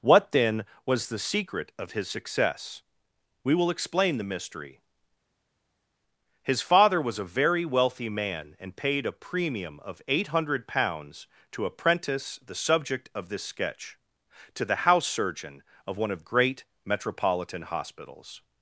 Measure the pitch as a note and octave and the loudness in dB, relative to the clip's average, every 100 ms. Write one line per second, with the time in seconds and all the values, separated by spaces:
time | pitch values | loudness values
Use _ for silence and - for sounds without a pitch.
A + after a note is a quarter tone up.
0 | A#2 F#3 G3+ C#3+ A2+ A2 G2+ - - B2+ | 8 8 8 2 4 2 -6 -10 0 0
1 | - A2 - G#3 F#3+ F2+ D2+ - F#2+ A2 | 0 -6 -2 -4 -2 -6 -6 -8 -6 -4
2 | F#2 - - - G#2 - - - _ _ | -4 -8 -4 0 0 0 -12 -16 _ _
3 | _ _ _ _ C3 E3+ F3 E3+ - F3 | _ _ _ _ 0 2 2 0 -2 2
4 | F#3+ C3 G2 F#2 - D#2+ C#2+ C2+ _ _ | 2 2 -2 -6 -6 -12 -14 -18 _ _
5 | _ _ _ _ _ _ _ _ _ _ | _ _ _ _ _ _ _ _ _ _
6 | _ _ _ _ - B2+ - F3+ G#3 F3+ | _ _ _ _ -2 -2 6 8 8 6
7 | B2+ G#2+ F#2 G2+ D3+ F3 E3+ B2+ B2+ - | -2 -4 -4 0 2 0 0 2 2 0
8 | A#2 G#2 G#2 E2 D2 - F#2 - C#3 C#3+ | -4 -2 -4 -4 -10 -14 -14 -6 -4 -2
9 | A#2 - - F3+ E3+ A2+ E2+ D2 G2+ F2+ | -4 -8 -8 -4 -2 -4 -6 -10 -12 -12
10 | - D3 F#3 D#3+ D3+ C3+ - C3+ A2 D#2+ | -4 -2 0 -2 -2 -4 -2 0 0 -2
11 | D2 - - _ _ - F#2+ - E3 E3+ | -10 -16 -20 _ _ -6 -6 0 2 2
12 | D#3 C3+ - - - - - D#3+ C#3+ C3 | 0 -6 -6 -16 -12 -6 0 0 0 -6
13 | - G#2 F2+ G2+ - - F2+ - - - | -4 -8 -6 -8 -8 -4 -4 -4 -16 -18
14 | _ _ _ - - - G#2 G2+ F3 F3+ | _ _ _ -20 -18 -6 -2 2 4 4
15 | - - G2 D#2+ D2+ C#2 _ - - G2 | 2 -2 -2 -4 -12 -16 _ -16 -10 -4
16 | G#2+ F#2 D#2+ A#2+ B2+ C3 - _ F#2+ G2+ | -2 -2 0 2 2 0 -16 _ -4 -2
17 | A2 - G2 F2+ F2 F2+ D#2+ E2 D#2 - | -2 0 0 0 -4 -8 -6 -6 -6 -12
18 | C2 D2 - - _ _ | -16 -16 -18 -20 _ _